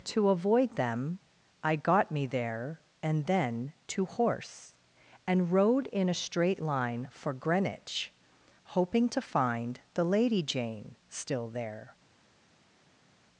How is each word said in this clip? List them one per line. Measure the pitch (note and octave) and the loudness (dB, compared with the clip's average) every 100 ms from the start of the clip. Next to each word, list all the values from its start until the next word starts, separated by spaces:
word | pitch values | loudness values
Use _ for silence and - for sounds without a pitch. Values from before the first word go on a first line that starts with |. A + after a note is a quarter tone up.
To | - A3 G3+ | -2 2 4
avoid | F#3 G3 A#3 C4 | 4 4 4 2
them | - B2 A#2 C#3 F#3 _ _ _ _ | 0 -2 -2 -4 -6 _ _ _ _
I | D#3 | -2
got | D#3+ E3 F#3 - | 0 4 2 2
me | D3+ | -2
there | C3+ B2+ A#2 A2+ C3 D#3+ _ _ | -2 -2 -2 -4 -6 -10 _ _
and | D#3 D#3 | -2 0
then | C#3+ F#3 B2+ A#2 C3+ - - | 2 0 0 -2 -6 -12 -8
to | - | -4
horse, | F#3 - A#3 - - - - _ _ _ - - - | -4 0 0 0 -6 -18 -20 _ _ _ -20 -10 0
and | F#3 F3 | 2 4
rode | F#3+ G3+ C4 C4 | 4 6 4 0
in | G3 F#3 | 0 0
a | |
straight | F3 - F3 F3 G3 | 0 -2 0 2 2
line | D#3 C#3 A#2+ A#2+ B2+ | -2 0 -2 -2 -8
for | - D3+ | -6 -6
Greenwich, | C3 D#3 F3+ E3 - - - - _ _ _ _ _ | -4 0 2 0 -4 -8 -8 -8 _ _ _ _ _
hoping | - F#3 F3+ A#3 A#3+ | -2 0 2 2 2
to | - | 0
find | - D3+ B2+ A#2 A#2+ B2+ _ | 0 0 2 0 -4 -8 _
the | - | -2
Lady | F3 G3+ B3 G#3+ | 2 4 4 2
Jane | C#3+ C3 A#2 A2 G#2 - _ | 0 -2 -4 -8 -14 -20 _
still | - - C3 A#2 | -14 -4 -4 -4
there. | A#2 A2+ A2 A#2+ - _ _ _ _ _ _ _ _ _ _ _ _ _ | -6 -8 -10 -16 -20 _ _ _ _ _ _ _ _ _ _ _ _ _